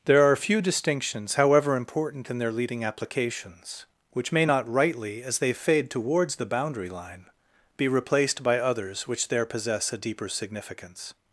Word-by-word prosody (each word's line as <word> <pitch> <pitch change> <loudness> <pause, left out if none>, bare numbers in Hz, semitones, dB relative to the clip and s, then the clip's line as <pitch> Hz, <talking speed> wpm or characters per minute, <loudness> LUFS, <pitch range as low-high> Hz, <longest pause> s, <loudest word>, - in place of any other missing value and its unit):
There 140 +1 +8
are 140 -1 +7
few 210 +9 +1
distinctions, 140 - -1
however 140 0 +6
important 135 +1 -5
in 120 - -5
their 115 -1 -1
leading 120 0 -4
applications, 110 -5 -6 0.3
which 125 - -4
may 160 -1 +4
not 135 -6 +2
rightly, 120 -5 0
as 125 -3 -1
they 125 - +2
fade 150 +4 +1
towards 155 +9 0
the - - -4
boundary 120 -6 -4
line, 90 0 -14 0.5
be 135 - +1
replaced 140 +2 +1
by 120 -1 +3
others 110 -6 -3
which 120 0 -1
there 115 -1 0
possess 110 -2 -2
a 120 - -6
deeper 110 +1 -7
significance. 100 -4 -9
120 Hz, 165 wpm, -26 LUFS, 110-140 Hz, 0.5 s, There